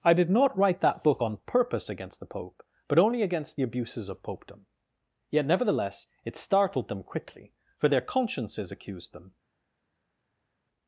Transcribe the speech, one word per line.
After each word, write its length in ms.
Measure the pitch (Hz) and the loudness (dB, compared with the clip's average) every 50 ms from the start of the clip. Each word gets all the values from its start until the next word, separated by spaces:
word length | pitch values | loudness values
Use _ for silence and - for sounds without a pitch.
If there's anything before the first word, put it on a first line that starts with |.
| - | 6
I 100 | 170 170 | 6 6
did 160 | 170 180 156 | 6 4 4
not 280 | 190 240 277 262 - | 4 4 4 2 4
write 240 | 190 196 196 180 - | 2 2 2 2 2
that 220 | - 147 - - - | 2 0 0 4 2
book 200 | 156 135 - | 2 2 4
on 180 | 123 110 107 - _ | 0 -2 -2 -6 _
purpose 440 | - - 254 247 - - 107 - - | -2 0 0 2 2 -2 -4 -4 -6
against 320 | 101 90 95 92 - - | -8 -8 -10 -12 -12 -16
the 40 | - | -16
Pope, 380 | - - 101 92 92 _ _ - _ _ _ _ | -10 -10 -10 -10 -10 _ _ -20 _ _ _ _
but 120 | _ 143 170 | _ 4 4
only 240 | 190 226 247 240 | 4 4 2 0
against 340 | 214 175 175 160 147 - - | 0 0 -2 -4 -4 -6 -4
the 80 | - | -4
abuses 460 | 131 117 110 123 117 - - 120 101 95 | -4 -2 -2 -4 -4 -4 -6 -8 -6 -8
of 120 | 92 - | -8 -8
Popedom; 460 | - - 98 - - - - - _ _ _ _ _ _ _ _ _ _ _ _ _ _ | -8 -10 -10 -10 -12 -20 -20 -20 _ _ _ _ _ _ _ _ _ _ _ _ _ _
yet 140 | - 151 143 | -2 0 2
nevertheless 600 | 135 170 190 247 214 156 120 101 98 - - - _ _ _ _ | 2 2 2 2 0 2 0 0 -2 -6 -10 -16 _ _ _ _
it 120 | 120 - | -10 -8
startled 520 | - - - 196 196 202 - - 135 110 - | -8 -2 2 2 2 2 2 0 -4 -4 -4
them 140 | 113 98 | -6 -8
quickly, 500 | - - - - - - - - - - _ _ _ _ _ _ | -8 -6 -8 -8 -8 -8 -20 -20 -20 -20 _ _ _ _ _ _
for 100 | - - | 2 2
their 120 | 143 131 | 2 2
consciences 720 | - - - 262 254 220 - - 117 95 - - 98 87 | 0 0 -2 -2 0 0 -2 -6 -6 -6 -6 -6 -6 -8
accused 400 | - _ - - 98 87 - - | -10 _ -10 -12 -12 -12 -12 -14
them. 200 | - 78 85 92 _ _ _ _ _ _ _ _ _ _ _ _ _ _ _ _ _ _ _ _ _ _ _ _ _ _ _ _ _ _ _ | -16 -18 -18 -18 _ _ _ _ _ _ _ _ _ _ _ _ _ _ _ _ _ _ _ _ _ _ _ _ _ _ _ _ _ _ _